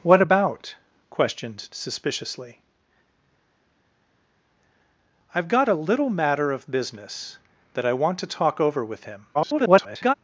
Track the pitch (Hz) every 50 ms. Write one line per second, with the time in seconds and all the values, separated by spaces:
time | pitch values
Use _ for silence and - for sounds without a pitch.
0 | _ 170 185 185 190 165 190 196 202 160 110 - - - - _ _ _ _ _
1 | _ _ - - 139 113 - - - 117 107 98 - - - - - 127 - -
2 | - 147 127 - 127 - - - 127 120 117 _ _ _ _ _ _ _ _ _
3 | _ _ _ _ _ _ _ _ _ _ _ _ _ _ _ _ _ _ _ _
4 | _ _ _ _ _ _ _ _ _ _ _ _ _ _ _ _ _ _ _ _
5 | _ _ _ _ _ _ - 170 175 170 226 247 277 240 196 156 156 156 226 269
6 | 294 262 208 170 156 147 143 139 147 143 139 123 - - 131 131 120 - 113 101
7 | 104 95 - - - - - - _ _ _ _ _ _ _ 127 120 123 127 127
8 | 147 165 185 180 - 175 - - 175 156 - - 156 151 143 143 117 107 110 -
9 | - 113 104 101 104 _ _ 147 160 - 285 302 269 185 180 190 - 202 104 -
10 | - 247 277 _